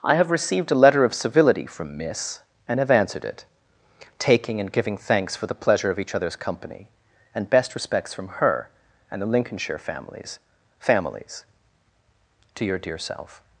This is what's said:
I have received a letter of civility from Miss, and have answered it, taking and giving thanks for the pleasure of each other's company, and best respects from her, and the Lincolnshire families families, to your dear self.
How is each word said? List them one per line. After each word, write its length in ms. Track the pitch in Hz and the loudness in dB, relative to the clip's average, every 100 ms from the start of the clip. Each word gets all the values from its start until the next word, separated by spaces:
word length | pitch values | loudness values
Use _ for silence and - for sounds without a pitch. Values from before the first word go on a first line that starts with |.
I 120 | - | 2
have 160 | 156 170 | 2 2
received 400 | 170 - 185 170 | 0 0 -2 0
a 100 | 135 | 8
letter 220 | 135 143 | 8 8
of 80 | 123 | 2
civility 540 | - 117 147 151 - - | 2 2 6 6 4 -4
from 280 | - 78 | -10 -10
Miss, 440 | 73 80 107 - - _ _ - | -8 -8 -6 -10 -12 _ _ -6
and 120 | 120 | -2
have 100 | 135 | 4
answered 340 | 120 92 - | 4 4 -4
it, 220 | 53 - - _ _ _ _ _ - _ | -10 -12 -20 _ _ _ _ _ -20 _
taking 420 | - 117 - 107 | 4 4 4 -4
and 120 | 98 | -2
giving 260 | 120 110 101 | -2 -2 -8
thanks 380 | - 107 92 | 0 0 0
for 100 | - | -8
the 80 | - | -8
pleasure 380 | - - 104 98 | -2 2 2 2
of 80 | 92 | -2
each 160 | 95 | -4
other's 200 | 98 87 | -4 -4
company, 540 | - - 90 82 - 101 _ _ _ _ | -6 -8 -8 -12 -16 -20 _ _ _ _
and 160 | 110 101 | -8 2
best 240 | 127 127 | 2 2
respects 360 | - - 101 - | -10 -4 -4 -4
from 180 | - 92 - | -12 -12 0
her, 300 | 135 64 - _ _ _ _ | 0 0 -6 _ _ _ _
and 100 | 98 | -6
the 60 | 104 | 0
Lincolnshire 500 | 120 120 104 - 76 | 0 -2 -8 -8 -8
families 640 | - 73 - - - - _ _ _ _ | -8 -10 -12 -16 -16 -18 _ _ _ _
families, 680 | - 110 80 50 - - _ _ _ _ _ _ _ _ _ _ _ | 2 2 0 -8 -16 -18 _ _ _ _ _ _ _ _ _ _ _
to 100 | - | -6
your 140 | 104 92 | -4 -4
dear 180 | 90 82 | -6 -10
self. 460 | - - 73 - _ _ | -10 -10 -12 -18 _ _